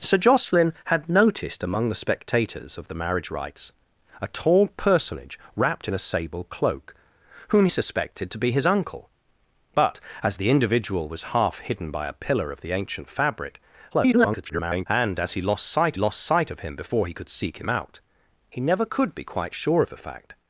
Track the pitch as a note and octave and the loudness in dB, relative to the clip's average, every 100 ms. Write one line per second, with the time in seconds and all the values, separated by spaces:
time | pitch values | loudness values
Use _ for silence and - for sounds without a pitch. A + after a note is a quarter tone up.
0 | - F#3+ A3+ C4 - F3 E3 - - E3 | 2 4 6 4 4 4 2 0 -2 -2
1 | D#3 F3+ A3 G3 - - F#2 G2+ A#2 G2+ | 2 4 4 2 -6 -4 -2 0 0 -2
2 | - G2 - A#2+ A2+ - B1 - D#2+ E2 | -2 -4 0 0 0 -6 -8 -10 -8 -6
3 | E2+ F#2 - D2 C#2+ - - _ _ _ | -2 -2 -4 -8 -8 -10 -14 _ _ _
4 | _ - G2+ - D#3 F#3 G3+ - G3+ F3+ | _ -12 -8 -2 4 4 4 2 2 2
5 | - C2+ B1+ - - - C3 E3 - G2 | 2 -8 -12 -18 -12 -2 0 0 -4 -2
6 | - E2+ E2 F2 F2 - C3+ C#2 - - | 0 -2 -4 -8 -10 -2 -2 -2 -12 -20
7 | _ _ _ - - G#3+ F#3+ - - - | _ _ _ -20 2 4 4 2 0 -2
8 | D#2 - F#2 A2 B2 B2+ D3 G3+ - - | -4 -6 -8 -2 0 2 2 2 -2 -10
9 | - _ _ _ _ _ _ - C3 - | -18 _ _ _ _ _ _ 0 2 -2
10 | - - G#2+ G2 G2 C#3+ A2+ A#2 G#2+ F#2+ | -18 -4 -2 0 2 4 4 0 0 -4
11 | D2+ D#2+ - A#2+ G2+ - - A#2+ E2 D2+ | -4 -8 -2 2 2 -2 -8 -6 -4 -6
12 | D2 - - C3 D2+ C#2+ E2 F#2 G2+ - | -6 -8 -2 -2 -2 -8 -4 -4 -4 -8
13 | C#2+ - D3 A#2 C#2+ - _ - - D#3 | -8 -2 -2 -2 -12 -12 _ -20 -4 2
14 | - A#3+ D3+ G#2+ - E2+ E2+ F2+ F#2 A2+ | 4 6 4 0 -4 -6 -2 -2 0 0
15 | A#2 F2+ E2+ G2 F#2 G#2 - - E3 A2+ | 0 -2 -2 -2 0 0 0 2 0 2
16 | G#2 - - E3 D#3+ F2 D#2+ D2 - A#2 | -2 0 0 0 0 -6 -10 -10 -2 -2
17 | F2 E2 F2 - F2+ - - A#2 - - | -2 -6 -6 -4 -4 -4 -4 -4 -4 -18
18 | _ _ _ _ _ - C3+ F#3 A3 - | _ _ _ _ _ -4 0 0 0 0
19 | B3 - - - F2 - - E3 - - | -2 -2 -8 -6 -6 -4 0 2 0 -4
20 | - B1+ _ - | -14 -14 _ -20